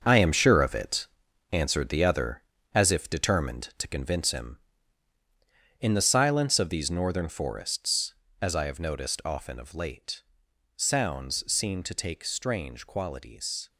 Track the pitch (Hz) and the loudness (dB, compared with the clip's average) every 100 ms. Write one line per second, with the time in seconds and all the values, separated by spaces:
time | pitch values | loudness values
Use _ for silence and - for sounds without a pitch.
0 | 120 120 85 - 139 90 67 55 - - | 6 6 6 6 6 6 4 -2 -4 -6
1 | - _ _ _ _ 87 73 76 64 76 | -6 _ _ _ _ -2 0 0 0 2
2 | 90 76 58 62 _ _ _ 107 95 87 | 4 4 -2 -6 _ _ _ 2 4 2
3 | - 80 - 95 67 60 - _ - 71 | -2 -2 2 2 0 -6 -12 _ -8 -6
4 | 65 87 - 65 60 67 _ _ _ _ | -2 -2 -2 -4 -10 -16 _ _ _ _
5 | _ _ _ _ _ _ _ _ 113 104 | _ _ _ _ _ _ _ _ 2 2
6 | - 127 143 147 143 - 87 82 73 85 | 4 4 4 2 2 2 2 -2 -2 0
7 | 92 90 82 - 69 52 - - - - | 0 0 -4 -4 -6 -6 -8 -6 -2 -2
8 | - _ _ _ 92 82 73 69 82 69 | -4 _ _ _ -2 -2 -2 -4 -4 -4
9 | 67 - 80 69 - 62 60 82 82 - | -6 -6 -4 -6 -8 -12 -10 -6 -6 -8
10 | - - _ _ _ _ _ - - 143 | -12 -14 _ _ _ _ _ -6 0 2
11 | 104 67 65 - - - 107 92 87 - | 0 -2 -6 -6 -2 -2 -2 -4 -6 -6
12 | 90 80 - - 127 110 69 - - 101 | -6 -6 -6 -6 -4 -4 -6 -12 -8 -6
13 | 92 65 - - - - - | -6 -8 -14 -10 -8 -8 -10